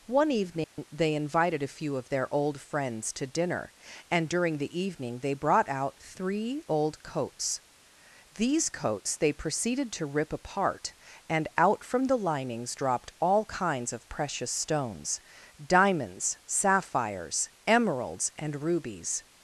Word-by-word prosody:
One 285 +5 +4
evening 170 - -3
they 155 +1 +2
invited 155 +2 +2
a 140 - -1
few 145 0 -5
of 130 -2 -6
their 135 -2 -1
old 145 0 +1
friends 130 -7 -3
to 140 - -5
dinner, 165 +5 -2 0.4
and 170 -2 +3
during 170 -1 +1
the 145 +4 -4
evening 135 -11 -5
they 140 +1 -1
brought 155 +9 +4
out 135 0 -3
three 215 +9 -4
old 155 0 0
coats. - - -2 0.8
These 280 +9 +3
coats - - -2
they 155 -3 +3
proceeded 230 - -1
to 160 - -3
rip 150 +2 -1
apart, - - -3 0.3
and 160 -2 0
out 210 - +6
from 255 +1 +1
the 265 0 +4
linings 130 - -2
dropped 130 -3 -1
all 195 +6 +5
kinds 150 -12 -2
of 120 -1 -10
precious 135 -5 -3
stones 125 - -1 0.4
diamonds, 180 - +4
sapphires, 125 - +2 0.2
emeralds, 210 - +3
and 150 -2 -6
rubies. 125 - -1
155 Hz, 140 wpm, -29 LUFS, 135-185 Hz, 0.8 s, out